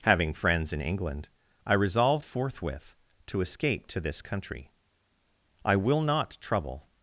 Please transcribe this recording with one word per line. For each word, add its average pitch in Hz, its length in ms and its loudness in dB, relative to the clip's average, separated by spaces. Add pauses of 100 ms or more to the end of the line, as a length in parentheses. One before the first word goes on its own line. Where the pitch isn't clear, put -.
Having 85 300 4
friends 82 400 2
in 73 80 -4
England, 76 480 -4 (360)
I - 80 2
resolved 117 520 2
forthwith 123 720 -6 (320)
to 98 140 -2
escape - 480 -2
to - 120 -4
this 78 220 -2
country. 78 480 -10 (920)
I 98 140 4
will 135 260 2
not 151 380 -2
trouble 73 480 -4 (140)